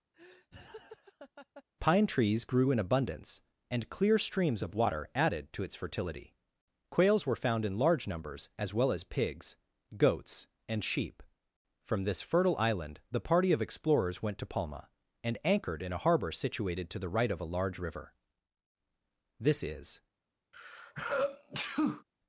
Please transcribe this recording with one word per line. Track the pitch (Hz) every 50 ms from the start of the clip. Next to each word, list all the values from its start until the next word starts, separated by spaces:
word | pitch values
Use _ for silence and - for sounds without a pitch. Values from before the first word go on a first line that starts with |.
| _ _ _ _ 339 370 370 359 _ _ - - - - - 440 - - 440 _ _ - _ _ 285 - _ - 262 _ _ - _ _ _ _
Pine | - 156 170 202 214
trees | - - - 117 104 107 113 -
grew | - 127 123 131 135
in | 135 113
abundance, | 98 90 127 135 127 82 80 - - - - - _ _ _ _ _ _
and | 123 120 113
clear | _ - - 196 208 220
streams | 214 - - - 190 180 156 117 98
of | 107 87 101
water | 104 117 104 80 76 76 - _
added | 127 156 160 95 78 73 - -
to | - 98
its | 85 -
fertility. | - - 82 - - 92 85 69 64 - - _ _ _ _ _ _ _ _ _ _ _ _
Quails | - - 180 196 214 208 -
were | 143 117
found | - - 127 117 113 107
in | 101 95
large | 104 131 165 175 131 -
numbers, | 107 87 82 76 76 71 71 - - _
as | - 104 95 98
well | 110 131 135
as | 104 85 -
pigs, | _ - 139 117 85 71 78 - - - _ _ _ _ _ _ _ 107
goats, | 104 147 131 90 78 - - - - - _ _ _ _
and | - 113 107 -
sheep. | - - 143 104 - - - - _ _ _ _ _ _ _ _ _ _ _
From | _ - 117 98 95
this | 101 92 -
fertile | - - - 175 185 185 170
island | - 110 117 110 90 80 73 76 - _ _
the | - 117
party | - - 165 175 185 185 165
of | 110
explorers | 107 - - - - 156 151 127 95 90 90 -
went | - 107 98 -
to | -
Palma, | - - 110 87 76 71 69 - _ _ _ _ _ _ _ -
and | 117 117 - -
anchored | 160 196 202 - 95 82 76
in | 92 90 90
a |
harbour | 87 - 165 170 151 92 82
situated | - - - 127 - - 107 92 87 90 90 -
to | - 101
the | 92 85
right | 87 107 123 107
of | 95 82
a | 87 80
large | 87 90 95 98 92
river. | 95 90 82 - 73 65 - _ _ _ _ _ _ _ _ _ _ _ _ _ _ _ _ _ _ _ _ _ _ _ _ _ _
This | 110 143 151 - -
is | 76 76 71 71 - - - _ _ _ _ _ _ _ _ _ _ _ - - - - - - - _ - - - - - - - - - _ _ - - - - - - 311 247 - - _ _ _ _ _